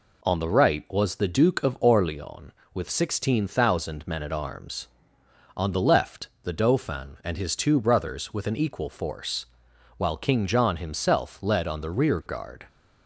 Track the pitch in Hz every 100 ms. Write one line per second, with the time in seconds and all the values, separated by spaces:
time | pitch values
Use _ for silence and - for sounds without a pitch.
0 | _ _ - 87 82 110 123 76 - 95
1 | 101 - 95 87 170 185 139 123 120 110
2 | 85 76 76 - - _ _ 92 87 -
3 | 165 - - 120 98 - 120 87 80 76
4 | - 80 73 76 71 50 50 - - _
5 | _ _ _ _ _ - 98 92 113 147
6 | - - - _ 92 82 113 131 - 69
7 | 69 - 87 82 87 - 151 151 107 117
8 | 67 65 - 104 104 110 156 - 73 -
9 | 78 52 - - - _ _ _ - -
10 | 87 85 - 127 95 117 117 85 85 76
11 | - 143 62 - 98 101 82 78 78 98
12 | 151 90 - 60 50 64 - _ _ _